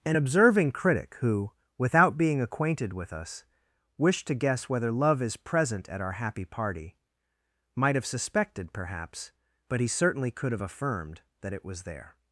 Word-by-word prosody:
An 160 0 +2
observing 180 - +6
critic 180 +5 0
who, 105 -4 -1 0.3
without 160 +6 +6
being 155 -5 +2
acquainted 135 - -2
with 90 +1 -9
us, 80 0 -11 0.5
wished 175 +5 +2
to 150 - -1
guess 130 0 -1
whether 120 -3 -1
love 145 +3 +3
is 115 -4 -2
present 135 - -1
at 95 - -8
our 95 0 -4
happy 110 -2 -6
party, 95 -5 -7 0.8
might 140 +2 +3
have 130 -4 -1
suspected, 130 - -2
perhaps, 90 -3 -9 0.4
but 125 -1 -2
he 120 - +2
certainly 135 -2 +1
could 130 +3 -4
have 110 -3 -4
affirmed, 95 - -6 0.2
that 100 -1 -8
it 100 - -10
was 95 -1 -11
there. 80 -9 -14
120 Hz, 165 wpm, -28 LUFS, 95-150 Hz, 0.8 s, observing